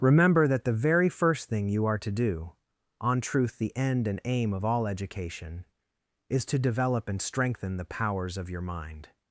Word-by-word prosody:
Remember 160 Hz, +4 st, +7 dB
that 130 Hz, -4 st, 0 dB
the 120 Hz, -, +2 dB
very 165 Hz, +10 st, +4 dB
first 165 Hz, -4 st, +1 dB
thing 105 Hz, -3 st, -1 dB
you 105 Hz, +2 st, 0 dB
are 110 Hz, 0 st, +1 dB
to 105 Hz, +1 st, -6 dB
do, 100 Hz, -7 st, -2 dB, 0.5 s
on 125 Hz, +2 st, +2 dB
truth 125 Hz, 0 st, 0 dB
the 110 Hz, 0 st, -4 dB
end 130 Hz, -3 st, 0 dB
and 100 Hz, -1 st, -4 dB
aim 120 Hz, -4 st, 0 dB
of 95 Hz, +2 st, -6 dB
all 115 Hz, 0 st, +1 dB
education, 90 Hz, -3 st, -7 dB, 0.6 s
is 130 Hz, -1 st, 0 dB
to 145 Hz, -, 0 dB
develop 125 Hz, -3 st, 0 dB
and 100 Hz, -1 st, -4 dB
strengthen 110 Hz, -8 st, -2 dB
the 90 Hz, -, -9 dB
powers 95 Hz, -4 st, -3 dB
of 90 Hz, -1 st, -7 dB
your 90 Hz, -1 st, -6 dB
mind. 80 Hz, -3 st, -9 dB
110 Hz, 185 wpm, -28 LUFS, 95-130 Hz, 0.6 s, Remember